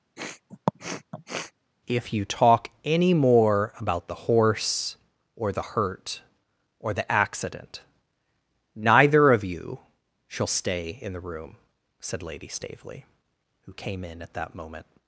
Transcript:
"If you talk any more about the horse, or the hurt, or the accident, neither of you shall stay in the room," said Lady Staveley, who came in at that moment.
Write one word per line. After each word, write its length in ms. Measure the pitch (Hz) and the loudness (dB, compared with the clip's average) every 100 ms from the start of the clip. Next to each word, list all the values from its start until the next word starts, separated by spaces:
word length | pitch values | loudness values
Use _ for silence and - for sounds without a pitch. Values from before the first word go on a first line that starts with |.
| _ - - - _ - - _ - - _ - - - - _ _ _ - | _ -16 -14 -16 _ -2 -2 _ -12 -12 _ -20 -12 -12 -12 _ _ _ -4
"If 260 | 120 - | -4 -2
you 120 | 110 | -4
talk 460 | 98 - 120 117 - _ | -4 2 6 6 2 _
any 280 | 143 165 180 | -2 2 4
more 580 | 170 131 120 107 101 104 - | 6 6 6 6 2 0 -4
about 300 | 101 85 - | -4 -4 -6
the 60 | |
horse, 800 | 85 - 117 110 104 - - - - _ _ _ - | -8 2 4 4 2 -4 -4 -6 -10 _ _ _ -6
or 160 | 107 | -4
the 100 | 95 | -4
hurt, 600 | - - 98 95 - - _ _ _ _ _ _ | -4 -2 -2 -4 -12 -12 _ _ _ _ _ _
or 140 | 113 | -4
the 160 | 98 - | -4 0
accident, 720 | 110 101 - 90 - - - _ _ _ _ _ _ _ _ _ | 2 2 -2 -8 -8 -16 -20 _ _ _ _ _ _ _ _ _
neither 560 | 110 110 120 143 151 147 | -2 4 6 8 6 6
of 140 | 117 | 4
you 360 | 95 82 82 - _ _ _ _ _ | 0 -8 -10 -12 _ _ _ _ _
shall 200 | - 113 | -6 -4
stay 520 | - - 90 82 82 | -2 -2 -4 -6 -10
in 120 | 107 | -10
the 80 | 90 | -10
room," 360 | 87 78 80 - _ _ _ _ | -10 -12 -14 -18 _ _ _ _
said 220 | - 85 | -10 -8
Lady 260 | 85 76 - | -8 -12 -12
Staveley, 580 | - - - - - _ _ _ _ _ _ | -10 -10 -12 -14 -16 _ _ _ _ _ _
who 100 | - | -20
came 320 | - 117 95 | -12 -8 -8
in 180 | 87 82 | -10 -12
at 120 | 82 | -12
that 200 | - - | -10 -10
moment. 320 | 92 80 78 - _ | -10 -14 -14 -18 _